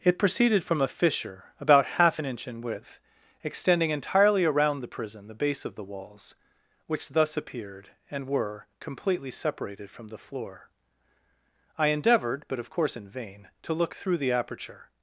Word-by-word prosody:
It 180 Hz, -1 st, +4 dB
proceeded 205 Hz, 0 st, +4 dB
from 160 Hz, -3 st, 0 dB
a 135 Hz, -, +4 dB
fissure, 130 Hz, -, 0 dB
about 140 Hz, -1 st, +6 dB
half 170 Hz, -2 st, +6 dB
an 155 Hz, -, -4 dB
inch 125 Hz, -3 st, -5 dB
in 115 Hz, -2 st, -9 dB
width, 120 Hz, -2 st, -8 dB, 0.4 s
extending 170 Hz, -3 st, +2 dB
entirely 190 Hz, +6 st, +4 dB
around 150 Hz, -2 st, +3 dB
the 125 Hz, -, -8 dB
prison 105 Hz, -3 st, -9 dB
the 110 Hz, -, -14 dB
base 145 Hz, +4 st, -1 dB
of -, -, -7 dB
the 105 Hz, -, -9 dB
walls, 100 Hz, +1 st, -12 dB, 0.5 s
which 155 Hz, -, -1 dB
thus 155 Hz, -1 st, +2 dB
appeared, 100 Hz, -9 st, -8 dB, 0.2 s
and 140 Hz, -2 st, -6 dB
were, 105 Hz, -7 st, -3 dB
completely 140 Hz, -2 st, -3 dB
separated 100 Hz, -9 st, -5 dB
from 115 Hz, -, -14 dB
the 110 Hz, 0 st, -12 dB
floor. -, -, -11 dB, 1.1 s
I 155 Hz, -, +3 dB
endeavored, 150 Hz, -, +3 dB
but 130 Hz, -, -4 dB
of 120 Hz, -, -8 dB
course 160 Hz, -4 st, -1 dB
in 105 Hz, -4 st, -12 dB
vain, 100 Hz, -4 st, -11 dB
to 160 Hz, -, -2 dB
look 170 Hz, +1 st, -1 dB
through 180 Hz, -3 st, -1 dB
the 135 Hz, -3 st, 0 dB
aperture. 125 Hz, -1 st, -4 dB
140 Hz, 170 wpm, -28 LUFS, 110-160 Hz, 1.1 s, about